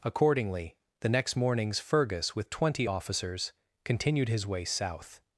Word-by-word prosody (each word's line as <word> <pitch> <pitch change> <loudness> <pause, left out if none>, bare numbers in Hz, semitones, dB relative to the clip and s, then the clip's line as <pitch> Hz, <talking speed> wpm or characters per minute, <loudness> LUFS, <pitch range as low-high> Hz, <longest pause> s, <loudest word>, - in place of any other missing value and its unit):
Accordingly, 105 - +1 0.2
the 115 - +1
next 130 +3 +2
mornings 120 -5 +1
Fergus, 110 - +1
with 110 0 -4
twenty 150 -6 +1
officers, 95 -2 -2 0.3
continued 130 +1 +1
his 110 -3 0
way 95 -3 -3
south. - - -4
110 Hz, 135 wpm, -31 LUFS, 95-130 Hz, 0.3 s, next